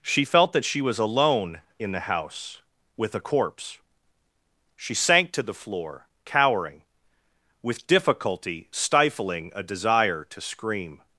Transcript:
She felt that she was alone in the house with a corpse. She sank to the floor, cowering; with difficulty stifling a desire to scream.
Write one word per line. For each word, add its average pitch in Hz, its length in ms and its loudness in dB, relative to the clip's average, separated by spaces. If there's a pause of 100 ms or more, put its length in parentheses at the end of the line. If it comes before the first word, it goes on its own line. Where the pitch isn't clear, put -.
She - 240 0
felt 175 280 6
that 139 120 0
she - 160 -4
was 120 180 0
alone 110 640 0 (180)
in 104 120 -6
the 92 100 -4
house - 580 -6 (380)
with 110 160 -4
a 101 60 -6
corpse. - 580 -4 (960)
She - 200 -8
sank 175 360 4
to - 120 -4
the 101 100 -8
floor, 82 540 -10 (160)
cowering; 95 600 2 (800)
with 120 240 -6
difficulty 98 840 0
stifling 98 840 0
a 98 80 -8
desire 98 680 0
to - 100 -16
scream. 92 600 -8 (160)